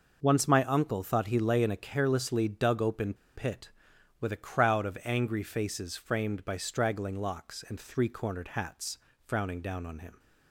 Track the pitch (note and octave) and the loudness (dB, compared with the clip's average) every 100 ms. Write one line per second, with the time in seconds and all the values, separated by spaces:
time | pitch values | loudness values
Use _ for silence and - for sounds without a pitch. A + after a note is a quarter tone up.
0 | _ _ C#3 C#3 D3 C3+ B2+ C#3 D3 G2 | _ _ 4 4 6 4 6 0 2 -2
1 | F#2+ A#2 G2+ A#2 A2 A#2+ A2+ G2 - C#3+ | 0 0 2 2 4 4 2 0 -4 0
2 | C3+ C3 B2+ A#2+ A2 G2+ A#2+ A2+ A2+ G#2+ | 2 2 0 0 0 2 2 4 0 0
3 | G#2 G2 _ - C3 F#2+ - _ _ - | -4 -4 _ -6 -6 -6 -14 _ _ -20
4 | _ _ A2+ G#2 - - A#2 G#2+ G#2 F#2 | _ _ -6 -6 -4 4 4 4 0 -6
5 | A#2+ A#2+ A#2+ A2 G2 A2+ G#2 - F2+ - | -2 0 0 -2 -2 -4 -4 -4 -8 -10
6 | - A2+ G#2+ G2+ - F#2 - - A2+ G#2+ | -2 0 0 -2 -4 -6 -4 0 0 0
7 | G2 F#2+ G2+ F2 - - - G2+ - - | -4 -2 -4 -6 -10 -14 -12 -12 -6 0
8 | A#2+ - A2 F2+ E2+ - F2+ - - - | 0 0 -4 -4 -6 -6 -6 -8 -10 -10
9 | _ _ - A2+ G2 F2+ F#2 F#2 E2+ D#2+ | _ _ -4 -2 0 -4 -4 -6 -8 -10
10 | E2+ - _ _ _ | -14 -18 _ _ _